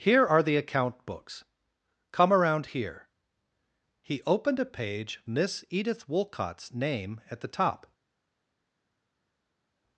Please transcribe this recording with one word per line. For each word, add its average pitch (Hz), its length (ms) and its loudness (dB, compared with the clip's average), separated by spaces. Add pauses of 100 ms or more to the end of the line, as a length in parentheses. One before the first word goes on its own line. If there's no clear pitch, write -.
Here 247 220 6
are 160 180 6
the 151 140 2
account 135 500 0
books. - 380 -12 (680)
Come 180 180 4
around 160 360 2
here." 101 420 -8 (920)
He 139 240 -6
opened 220 320 2
a 254 80 -2
page 110 640 -8
Miss 156 400 -2
Edith 214 400 -6
Wolcott's 139 680 -6
name 113 460 -4 (100)
at 117 80 -10
the - 80 -10
top. - 400 -4 (2000)